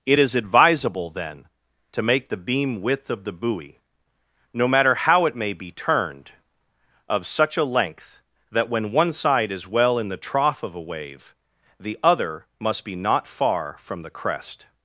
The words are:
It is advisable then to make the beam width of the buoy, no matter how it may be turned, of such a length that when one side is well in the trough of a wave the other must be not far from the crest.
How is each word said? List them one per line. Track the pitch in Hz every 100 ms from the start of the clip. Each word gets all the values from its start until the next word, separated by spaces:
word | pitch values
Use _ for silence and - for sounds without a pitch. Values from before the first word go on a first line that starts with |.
It | - 139
is | 135 120
advisable | 104 120 165 160 120 92 85
then | 87 80 73 - _ _ _ _
to | -
make | 110 131 -
the | 98
beam | 90 131 139 107
width | 104 135 -
of | 113
the | 101
buoy, | 87 117 98 71 _ _ _ _ _ _ _ _
no | 117 123
matter | 135 135 123
how | - 180 165
it | 120
may | 107
be | 87 90
turned, | - - 147 87 69 - - _ _ _ _ _ _ _
of | 101
such | 90 - 156 -
a |
length | 143 123 90 - - - _ _ _
that | 113 117
when | 117 107
one | 123 170
side | 151 151 131 110
is | 95 92
well | 113 123 120
in | 104
the | 92
trough | - 139 147 -
of | 104
a | 87
wave | 82 82 71 69 - _ _ _ _ _
the | 104 107
other | 165 165 87 78 _ _
must | 110 107
be | 107 90
not | 101 135 -
far | - 131 90 76 76
from | - 90
the | 78
crest. | - 104 73 - - - _